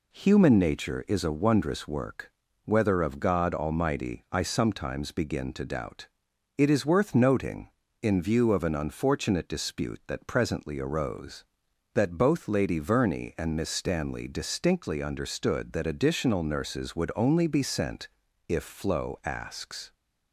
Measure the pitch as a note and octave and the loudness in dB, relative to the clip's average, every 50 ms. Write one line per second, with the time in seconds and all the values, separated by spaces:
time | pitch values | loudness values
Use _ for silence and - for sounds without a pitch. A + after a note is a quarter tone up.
0 | _ _ _ - - G3 G3+ G#3 F#3 D3+ A#2 G2 F2+ D#2 C#2+ - - - C2+ B1+ | _ _ _ 0 4 6 8 10 10 10 8 8 6 4 2 -2 -4 -6 -6 -6
1 | - - G#2 F2+ F2 D#2+ D2+ D2+ F2+ A2+ A2+ G2+ E2 D2 A#1+ - - - D2+ C#2+ | -2 -2 -2 0 0 -2 -2 2 2 4 4 4 2 0 -4 -6 -6 -6 -6 -6
2 | A#1 G#1 - - - - _ _ _ _ _ _ _ - G#2 A2 G#2 G#2 F#2+ F2 | -6 -6 -10 -16 -18 -18 _ _ _ _ _ _ _ 0 2 2 4 4 2 2
3 | E2 C#2+ C2+ C#2+ - F#2+ F2 F2 F2 F2+ F2 - D2+ D#2+ D#2 E2 E2+ D#2+ C#2+ C2 | 0 0 -2 -2 0 0 2 2 2 0 0 -2 -2 -2 0 0 0 0 -2 -2
4 | B1+ B1 A#1 A1 _ _ - F#2 F#2+ - - - A#2 A2 F#2+ - - C2 C2 C#2 | -4 -6 -8 -10 _ _ -2 -2 -2 0 0 2 2 2 0 -2 -6 -6 -6 -6
5 | D2 - - - E2 C#2+ D2+ C#2 C2 C2 - - C2+ B1+ - B1 A1 G1+ - - | -6 -6 -4 -4 -4 -2 -2 -4 -4 -6 -6 -8 -8 -6 -6 -8 -8 -10 -14 -18
6 | - _ _ _ _ _ _ _ _ _ _ - C#3+ C#3+ D3+ C3 A2+ C#3+ E3+ G3 | -20 _ _ _ _ _ _ _ _ _ _ 2 4 4 4 2 2 2 2 2
7 | G#3 - - B2 B2 C3+ C3+ A2 - B1 G1+ G1+ G#1 - _ _ _ _ _ _ | 2 2 4 4 6 6 4 2 0 -6 -8 -10 -12 -16 _ _ _ _ _ _
8 | - A2 G2 F#2 D#2+ G2+ A2+ A#2+ A#2+ A2+ G#2 F2+ D#2 E2 D#2 D2 D2+ D2+ - - | 0 2 2 2 2 2 2 4 4 4 2 2 2 0 0 -2 -4 -6 -4 -2
9 | - C3+ C#3+ C#3 - A#2+ G2 E2 C#2+ _ D#2 C#2+ - - - - D#2+ A#1 A1 - | 0 0 0 0 0 0 0 0 0 _ -6 -6 -6 -8 -6 -6 -6 -6 -6 -12
10 | _ - C2+ - _ - - B2+ A#2 - E2+ - - D2+ D2+ C2+ C2 C2+ D2+ D#2+ | _ -8 -8 -8 _ -2 0 0 0 0 -2 -6 -6 -8 -6 -6 -6 -4 -2 -2
11 | D2 B1 G1+ - C#2 - - - _ _ _ _ _ _ _ _ _ _ _ A#2 | -2 -4 -6 -10 -12 -16 -16 -20 _ _ _ _ _ _ _ _ _ _ _ 0
12 | G#2 F2 F2 E2 B2 C#3 E3+ E3+ - - G#2 G2+ G2+ F2 F2 D#2+ D2 D#2 A2 B2+ | 0 0 2 2 4 4 4 2 -2 -2 0 2 2 2 0 -2 0 2 2 2
13 | B2+ G2 C#2+ B1 A#1+ A#1 - - E2 E2 D#2 D#2+ D#2+ - - - - F#2+ F2+ D#2+ | 4 2 0 -2 -6 -10 -8 -4 -2 -2 -2 -2 -2 -4 -6 -4 -2 -2 -2 -2
14 | D#2 C#2 B1+ A#1+ B1 C2 C#2+ D#2+ D#2 - - - - F3 F#3 F3 - - D#2+ C#2+ | -2 -4 -6 -8 -10 -8 -8 -8 -6 -6 -8 -2 0 0 0 0 -2 -6 -4 -4
15 | C#2+ D2 C#2+ C#2 C#2 - - - - A#2 D#2+ B1+ A#1 A#1+ - E2 D2+ D#2+ D#2 D2 | -4 -4 -4 -6 -6 -8 -8 -4 -2 -2 -2 -2 -6 -6 -6 -4 -2 -2 -2 0
16 | - D3+ E3+ - - C3+ G#2+ F2 E2 D2+ D2+ C#2 - - - C#2 C2 B1+ - E2 | 0 0 0 0 0 0 0 0 0 -2 -2 -4 -4 -6 -8 -8 -8 -8 -4 -4
17 | E2 D#2 - - A2+ C3+ D#3 E3+ E3+ D#3+ C#3+ D3 B2+ - - - F2 B1+ A#1 - | -4 -4 -2 0 2 2 2 2 2 2 0 -2 -2 -2 -2 -2 -4 -4 -6 -10
18 | - - _ _ _ _ _ _ _ - F2 D2+ - - - - - G2 F2 D2 | -14 -18 _ _ _ _ _ _ _ -2 -2 -2 -2 -6 -16 -6 -2 -2 -2 -2
19 | B1 B1+ C2+ - - - C2 A#1 A#1 - - - - _ - - - - _ _ | -2 -6 -8 -8 -8 -8 -6 -6 -10 -12 -12 -14 -14 _ -14 -16 -16 -16 _ _
20 | _ _ _ _ _ _ | _ _ _ _ _ _